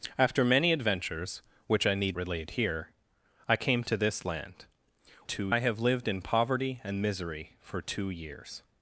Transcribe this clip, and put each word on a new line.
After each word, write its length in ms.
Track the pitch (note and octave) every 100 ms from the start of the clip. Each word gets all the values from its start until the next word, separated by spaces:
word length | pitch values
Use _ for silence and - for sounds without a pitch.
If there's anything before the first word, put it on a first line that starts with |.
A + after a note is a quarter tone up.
| - -
After 260 | B2+ -
many 280 | B2 B2+ E3+
adventures, 680 | D#3 A2 F#2+ - E2 F#2 - _ _ -
which 180 | G#2+
I 100 | G#2
need 220 | G2 G2
relate 360 | F2 F2+ E2+ D#2
here, 400 | - G#2+ D#2+ D#2+ _ _ _ _ _ -
I 80 | A2+
came 260 | - A#2+
to 120 | A#2 G#2
this 280 | G#2+ -
land, 420 | F2+ D#2+ - - - _ _ _ _ -
two 280 | - - G2
I 100 | A#2
have 200 | B2 G#2+
lived 300 | A#2+ B2+ A#2
in 120 | F#2+
poverty 600 | - A2+ A#2 B2+ C3+ B2+
and 200 | G2 G2
misery 540 | G#2 F#2 F2 D#2 D2+ _
for 200 | - F#2
two 280 | - - G2
years. 540 | F2 D#2 C#2+ - - _ _